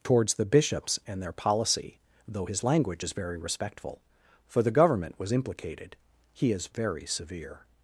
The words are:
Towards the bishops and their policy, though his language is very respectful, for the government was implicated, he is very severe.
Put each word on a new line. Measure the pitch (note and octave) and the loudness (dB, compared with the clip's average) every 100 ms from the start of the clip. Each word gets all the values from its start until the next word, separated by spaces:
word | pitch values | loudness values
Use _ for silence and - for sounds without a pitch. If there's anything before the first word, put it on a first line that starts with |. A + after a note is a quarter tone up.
Towards | - B2 A2 | 6 4 4
the | - | 0
bishops | G#2 C#3+ D3+ F2 - - | 4 4 4 -4 -4 -6
and | - F#2+ | -6 -8
their | F2+ | -8
policy, | - G#2+ G#2+ A2+ - - - _ _ - | -2 2 2 2 0 -2 -16 _ _ -8
though | G#2 | -6
his | F2+ G2 | -4 -2
language | A#2+ D#3+ G#2+ E2+ | 2 2 2 -2
is | F2 | -6
very | - F2 F2 | -6 -6 -6
respectful, | E2+ - G#2 - D2 - _ _ _ _ _ | -6 -6 -6 -6 -12 -12 _ _ _ _ _
for | B2+ | 2
the | A2+ | 4
government | A2+ E3+ A2 D#2+ - | 6 4 4 -4 -8
was | F#2+ | -2
implicated, | B2+ B2+ E2+ E2+ D2+ F#2 - _ _ _ | -2 -2 -8 -10 -10 -14 -20 _ _ _
he | - C3 | -2 0
is | F#2+ - | 0 -4
very | - A2 D#2+ | -4 -4 -4
severe. | E2+ - E2 F2+ D2 - _ _ | -6 -8 -8 -10 -12 -16 _ _